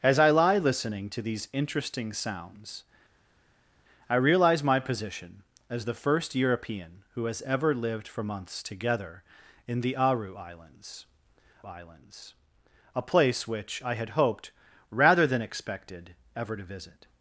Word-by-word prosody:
As 135 +2 +6
I 155 0 +8
lie 170 +6 +6
listening 115 - -1
to 120 - -6
these 110 -1 -5
interesting 140 -5 -3
sounds, 105 -1 -8 1.2
I 120 - +1
realize 165 +4 +5
my 135 -1 +4
position 105 -7 -7 0.3
as 120 -1 -5
the 120 +1 -4
first 150 +2 -1
European 105 -8 -2
who 115 -1 -4
has 115 -1 -5
ever 140 +4 +1
lived 115 -3 -5
for 115 - -7
months 100 -4 -8
together 100 -5 -4 0.5
in 120 0 -3
the 130 +2 -2
Aru 120 -8 +1
islands 85 -7 -15 0.6
islands, 85 -6 -17 0.6
a - - -1
place 125 -2 +3
which 110 +2 -7
I 120 -1 -2
had 115 -1 -6
hoped - - +1 0.4
rather 155 +8 +7
than 130 -3 0
expected 90 -4 -10 0.2
ever 115 -1 -6
to 100 - -12
visit. 95 -2 -15
115 Hz, 140 wpm, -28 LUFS, 100-130 Hz, 1.2 s, I